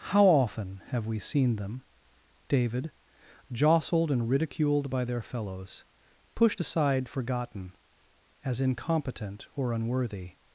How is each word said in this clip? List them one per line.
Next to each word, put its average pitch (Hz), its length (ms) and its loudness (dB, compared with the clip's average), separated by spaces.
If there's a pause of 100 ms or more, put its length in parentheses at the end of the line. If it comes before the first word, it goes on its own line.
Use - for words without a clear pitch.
How 202 200 4
often 110 600 2
have 117 200 -2
we 110 120 -2
seen 127 360 2
them, 104 280 -6 (680)
David, 127 420 0 (600)
jostled 156 600 2
and 120 160 2
ridiculed 147 640 0
by 127 160 -2
their 120 160 -4
fellows, 95 640 -8 (500)
pushed 220 260 4
aside 139 500 0
forgotten, 120 680 -6 (720)
as 127 160 -2
incompetent 131 840 -2 (100)
or 123 160 -2
unworthy. 113 640 -2 (180)